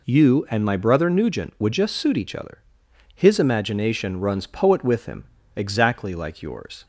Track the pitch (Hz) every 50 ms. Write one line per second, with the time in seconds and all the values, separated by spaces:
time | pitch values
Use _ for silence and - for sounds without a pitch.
0 | _ - 123 151 151 131 127 147 - - 117 107 107 104 101 92 98 113 127 139
1 | 170 175 175 190 226 233 - 110 82 - _ _ 104 107 120 185 196 220 - -
2 | - 302 247 139 95 - - - - - - _ _ _ _ _ _ _ _ _
3 | _ _ _ _ - 196 214 - - 131 117 107 101 110 104 104 107 113 113 -
4 | - 98 92 90 98 101 98 95 95 - - - - 196 190 - - 123 120 113
5 | - - 57 50 - - _ _ _ _ _ 104 101 98 98 117 117 117 120 -
6 | - 98 90 85 80 76 78 - - 78 62 50 50 - - - -